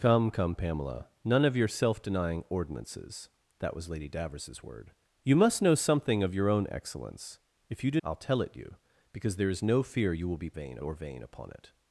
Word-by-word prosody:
"Come, 115 Hz, -2 st, +6 dB
come, 85 Hz, -5 st, -1 dB
Pamela, 75 Hz, -9 st, -5 dB
none 130 Hz, +6 st, +5 dB
of 140 Hz, -3 st, +3 dB
your 120 Hz, -3 st, +4 dB
self 110 Hz, 0 st, +1 dB
denying 85 Hz, -5 st, -2 dB
ordinances," 85 Hz, -5 st, -7 dB, 0.3 s
that -, -, -4 dB
was 80 Hz, +1 st, -9 dB
Lady 80 Hz, -3 st, -8 dB
Davers's 75 Hz, -1 st, -8 dB
word; -, -, -16 dB, 0.3 s
"you 135 Hz, -, +6 dB
must 225 Hz, +6 st, +6 dB
know 175 Hz, -5 st, +7 dB
something 140 Hz, -8 st, +3 dB
of 95 Hz, -1 st, 0 dB
your 100 Hz, +1 st, +2 dB
own 105 Hz, -1 st, +3 dB
excellence: -, -, -10 dB, 0.3 s
if -, -, -9 dB
you 135 Hz, -, +2 dB
do 160 Hz, +2 st, +2 dB
I'll -, -, -4 dB
tell 130 Hz, -3 st, 0 dB
it -, -, -10 dB
you, -, -, -15 dB, 0.4 s
because 100 Hz, -5 st, -3 dB
there 100 Hz, -2 st, +2 dB
is 95 Hz, +1 st, -3 dB
no 115 Hz, +5 st, +4 dB
fear 125 Hz, -9 st, 0 dB
you 85 Hz, +2 st, -4 dB
will 85 Hz, -, -3 dB
be 80 Hz, +1 st, -8 dB
vain 70 Hz, -6 st, -11 dB
or 80 Hz, +2 st, -5 dB
vain 70 Hz, -6 st, -11 dB
upon -, -, -15 dB
it. -, -, -20 dB
95 Hz, 210 wpm, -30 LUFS, 80-120 Hz, 0.4 s, know